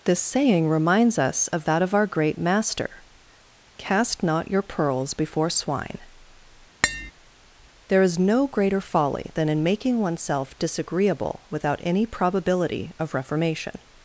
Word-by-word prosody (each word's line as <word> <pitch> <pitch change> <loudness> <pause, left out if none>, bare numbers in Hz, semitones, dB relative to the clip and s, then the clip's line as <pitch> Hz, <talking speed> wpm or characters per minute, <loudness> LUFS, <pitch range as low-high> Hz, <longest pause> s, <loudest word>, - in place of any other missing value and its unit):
This 180 -3 +3
saying 235 - +4
reminds 175 +9 +3
us 130 0 +2
of 175 -3 -4
that 160 +2 +2
of 185 - -2
our 210 +1 +4
great 155 -4 -1
Master: 210 +6 -1 0.7
"Cast 230 -2 0
not 165 -2 0
your 195 0 +1
pearls 140 -7 -2
before 155 +2 -2
swine." - - -1 1.9
There 190 -1 +4
is 180 -2 +2
no 230 +9 +3
greater 195 -5 0
folly 160 -7 -2
than 160 -2 0
in 155 0 0
making 220 +7 0
oneself 165 -7 -3
disagreeable 170 +3 -1
without 150 -1 -2
any 185 +6 +1
probability 180 -5 -1
of 160 -3 -6
reformation. 155 +5 -3
175 Hz, 130 wpm, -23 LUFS, 155-195 Hz, 1.9 s, saying